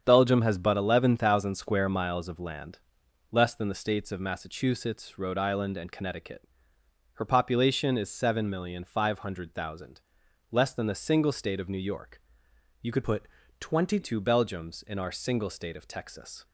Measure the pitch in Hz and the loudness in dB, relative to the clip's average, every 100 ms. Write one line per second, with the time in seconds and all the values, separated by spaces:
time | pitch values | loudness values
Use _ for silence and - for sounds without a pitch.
0 | - 123 123 127 113 95 101 101 101 120 | 8 8 8 6 4 2 2 2 4 4
1 | 127 117 107 104 101 98 - 101 98 95 | 4 4 4 4 2 -6 -2 0 2 0
2 | 90 87 87 85 85 76 76 - _ _ | -2 -4 -6 -8 -8 -8 -12 -16 _ _
3 | _ _ _ 113 117 - 104 95 - 104 | _ _ _ 2 2 2 -6 -4 -2 -2
4 | - 95 95 92 - - 131 120 120 107 | -4 -6 -6 -6 -10 -4 -2 -2 -4 -8
5 | - - 92 92 98 101 101 92 85 - | -14 -6 -4 0 0 0 -2 -4 -8 -8
6 | 95 85 - - _ _ _ _ _ _ | -8 -8 -12 -18 _ _ _ _ _ _
7 | _ - 110 123 123 120 131 131 143 123 | _ -10 2 2 4 4 4 2 0 0
8 | 101 - 120 113 107 95 90 90 90 110 | -2 0 0 2 -2 -4 -6 -8 -6 0
9 | 107 101 101 90 85 - 80 80 60 - | 0 0 -6 -8 -8 -6 -8 -8 -16 -20
10 | _ _ _ _ _ 113 135 - 110 98 | _ _ _ _ _ 0 2 0 -4 -4
11 | - 156 151 - 104 98 90 95 95 92 | 0 2 2 0 -4 -4 -4 -4 -4 -6
12 | - - _ - _ _ _ _ 117 123 | -10 -20 _ -20 _ _ _ _ -4 -4
13 | 120 107 - _ _ _ - 160 180 208 | -2 -4 -6 _ _ _ -2 0 0 -2
14 | - 113 98 120 110 90 82 - - 98 | -2 -4 2 2 2 -4 -10 -12 -10 -6
15 | 92 - - 123 98 - 85 80 - 95 | -6 -6 -4 -2 -2 -6 -10 -10 -12 -12
16 | - - - - _ | -12 -18 -16 -18 _